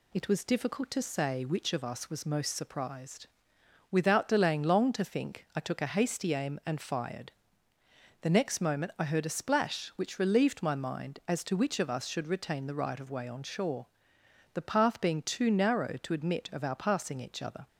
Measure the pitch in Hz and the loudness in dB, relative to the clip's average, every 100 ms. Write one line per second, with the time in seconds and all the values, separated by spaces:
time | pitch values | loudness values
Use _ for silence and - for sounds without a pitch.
0 | _ 180 - 202 - 247 247 - 269 269 | _ -6 0 0 2 0 0 -4 -4 -4
1 | 247 - 139 131 127 175 - 160 123 123 | -4 -2 0 -2 -2 -2 0 -2 -4 -8
2 | - 151 156 147 139 - 147 156 131 135 | -8 -6 -2 -2 -2 -6 -6 -6 -6 -8
3 | 131 - - _ _ _ _ _ _ 185 | -14 -16 -18 _ _ _ _ _ _ 4
4 | 196 208 - 214 175 151 151 190 254 226 | 6 4 6 4 6 4 4 6 4 2
5 | 190 139 139 - _ - - 175 143 160 | -2 -2 -6 -10 _ -6 -4 -2 0 2
6 | 247 - 180 139 139 143 - 156 - 131 | 2 0 0 0 -2 -4 -4 -4 -2 -4
7 | 120 117 - _ _ _ _ _ _ _ | -4 -10 -14 _ _ _ _ _ _ _
8 | - _ 165 185 269 - 170 143 165 - | -20 _ 4 4 4 0 0 0 -2 -4
9 | 151 160 156 - - 285 - - - - | 0 0 0 -6 2 2 2 -6 -10 -6
10 | 185 - 190 220 277 - 160 139 131 131 | -6 0 4 6 4 2 -2 -2 -4 -6
11 | 131 139 - 175 - 190 277 - 147 123 | -8 -10 -4 -2 0 0 0 0 -2 -2
12 | - - 156 185 - 143 135 147 139 131 | -4 -6 -4 -6 -4 -4 -4 -4 -4 -6
13 | 131 135 123 123 143 - 185 123 120 _ | -8 -8 -6 -8 -8 -4 -4 -4 -10 _
14 | _ _ _ _ _ - - 214 226 - | _ _ _ _ _ -10 0 4 4 4
15 | 180 156 - - 240 202 202 233 131 - | 0 2 -2 0 4 4 4 2 -2 -6
16 | - 160 165 175 - 143 139 131 208 190 | -4 -2 0 -2 -4 -4 -4 -2 0 0
17 | - 135 120 - 123 - 135 | -2 -8 -8 -8 -8 -10 -18